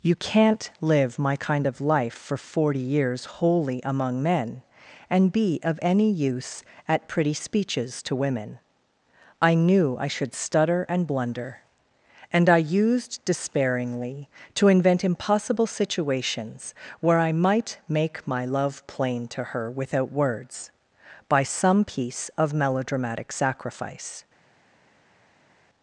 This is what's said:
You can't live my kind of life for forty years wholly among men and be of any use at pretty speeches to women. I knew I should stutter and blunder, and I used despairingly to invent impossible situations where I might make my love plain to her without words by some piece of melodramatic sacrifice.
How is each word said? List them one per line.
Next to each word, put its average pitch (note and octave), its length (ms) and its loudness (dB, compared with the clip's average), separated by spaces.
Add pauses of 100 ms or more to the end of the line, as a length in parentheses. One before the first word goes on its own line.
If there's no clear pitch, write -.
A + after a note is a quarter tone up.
You E3+ 120 4
can't A3 560 2 (100)
live D3 380 2
my C#3 160 0
kind C#3+ 320 -2
of C3+ 160 -4
life C#3 320 0
for - 240 -6
forty D3 420 -2
years B2+ 460 0
wholly D#3 580 0
among C3+ 380 -2
men B2+ 400 -2 (480)
and F#3 220 4
be G#3 300 0
of D#3+ 200 -2
any G3+ 280 4
use C3+ 540 -2 (240)
at - 200 0
pretty D3+ 260 0
speeches C3 680 -4
to C#3+ 120 -2
women. B2+ 440 -4 (840)
I E3 120 6
knew E3 460 4
I C#3 80 -2
should - 260 -6
stutter E3 540 0
and F3+ 180 0
blunder, B2 520 -4 (760)
and F3 160 6
I F3 100 8
used G#3 680 0
despairingly B2+ 1040 -2 (240)
to G3+ 140 4
invent F3+ 360 6
impossible G#3 640 0
situations C3 1040 -4 (280)
where E3 180 4
I E3 140 2
might F#3 540 0
make D#3 400 -2
my B2+ 200 -2
love C#3 400 -2
plain B2 420 -4
to - 160 -8
her A#2 260 -6
without C3 420 -4
words C3 580 -4 (580)
by C#3 140 4
some F#3+ 420 2
piece - 540 -8
of D3+ 160 0
melodramatic C3 800 -4
sacrifice. - 920 -6 (1600)